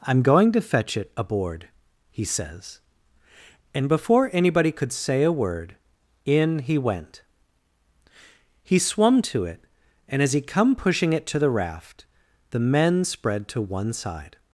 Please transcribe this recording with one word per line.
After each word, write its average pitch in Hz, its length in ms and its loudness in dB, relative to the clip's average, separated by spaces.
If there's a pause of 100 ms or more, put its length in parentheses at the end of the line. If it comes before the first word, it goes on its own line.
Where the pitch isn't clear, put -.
I'm 127 200 2
going 170 300 6
to 226 80 2
fetch - 360 -2
it 101 180 -8
aboard," 92 520 -6 (420)
he - 140 -8
says. 85 560 -10 (960)
And 139 120 -2
before 233 460 2
anybody 175 380 2
could 139 200 -6
say 135 300 -2
a 160 100 2
word, 87 440 -4 (500)
in 156 340 2
he 147 200 -2
went. 101 420 -6 (1400)
'He 185 160 2
swum 233 420 4
to 104 240 -4
it, 82 220 -12 (420)
and 139 140 0
as 135 100 0
he 143 80 0
come 226 340 0
pushing 170 380 0
it 156 140 -4
to 151 120 -4
the 147 120 2
raft, 87 540 -6 (440)
the 123 100 -4
men 156 460 2
spread 104 460 -4
to 120 120 -4
one 98 320 -4
side. 80 440 -10 (200)